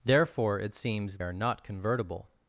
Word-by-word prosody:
Therefore 125 Hz, -6 st, +5 dB
it 105 Hz, +1 st, -4 dB
seems 105 Hz, -4 st, -2 dB
are 90 Hz, 0 st, -4 dB
not 115 Hz, +4 st, -1 dB
convertible. 110 Hz, +4 st, -2 dB
105 Hz, 145 wpm, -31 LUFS, 100-120 Hz, -, Therefore